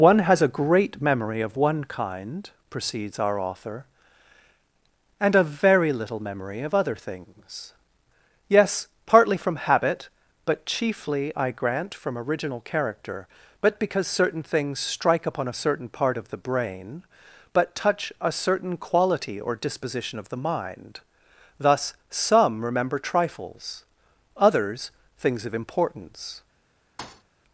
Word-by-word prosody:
One 175 +6 +10
has 185 -4 +5
a 155 - +7
great 160 +9 +2
memory 110 -7 0
of 110 +4 -5
one 150 +1 +2
kind," 115 - -8 0.2
proceeds 105 -5 -6
our 100 0 0
author," 100 +6 -7 1.4
and 200 -1 +4
a 190 - +8
very 165 +2 +5
little 110 -3 -6
memory 100 +2 -9
of 155 +6 -6
other 195 - +2
things." 90 -2 -13 0.7
Yes, 205 0 +5 0.2
partly 225 -3 +8
from 180 -3 -3
habit, - - +1 0.4
but - - -1
chiefly, 150 - -3
I 130 -2 -1
grant, 135 +12 -3
from 135 -5 -7
original 140 -1 -5
character; - - -5 0.3
but 210 0 +3
because 195 -3 -2
certain 180 -4 +1
things 145 -3 -2
strike 165 -1 +1
upon 135 -5 -3
a - - -8
certain 135 -4 -2
part 130 -3 0
of 115 - -9
the 140 - -8
brain, 125 - -5 0.5
but 175 -1 +2
touch 205 -1 0
a 165 - +1
certain 185 +1 -1
quality 170 - +1
or 120 - -4
disposition 110 - -6
of - - -12
the - - -7
mind. - - -6 0.6
Thus, 145 0 +3 0.2
some 215 - +4
remember 125 +4 -2
trifles, 175 +1 -3 0.5
others 105 +6 +3 0.3
things 120 -3 -1
of 120 -2 -8
importance. 115 0 -5
145 Hz, 130 wpm, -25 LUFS, 115-180 Hz, 1.4 s, One